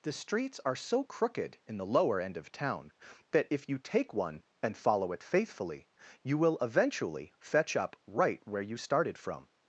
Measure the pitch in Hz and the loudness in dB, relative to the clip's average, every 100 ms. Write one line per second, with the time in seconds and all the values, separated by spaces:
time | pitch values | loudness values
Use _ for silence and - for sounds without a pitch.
0 | 156 143 - 214 262 - 135 131 - 247 | -6 -6 -4 -2 -2 -4 -4 -4 0 -2
1 | 277 - 226 233 76 - - 107 95 135 | -2 -2 -2 -2 -6 -8 -10 -6 2 4
2 | 170 98 95 87 - - 143 92 73 _ | 4 2 -2 -6 -12 -6 -4 -4 -10 _
3 | - - _ 156 - 143 - 135 - 226 | -20 -20 _ 2 2 -2 -2 -6 0 0
4 | 277 107 85 80 _ _ 113 104 120 104 | 0 -2 -4 -6 _ _ -4 2 2 4
5 | 90 87 - 180 220 - 180 147 _ _ | 0 -4 0 0 0 -6 -6 -6 _ _
6 | - - 131 147 165 160 123 127 262 - | -20 -12 -4 2 2 2 2 4 4 0
7 | 98 73 73 _ - 147 160 120 92 - | -4 -4 -10 _ 0 2 2 -2 -2 -8
8 | - 104 175 101 - 101 101 117 - 143 | -6 0 0 0 -4 -4 -4 -8 0 0
9 | 170 90 - 73 65 _ | 0 -4 -8 -8 -12 _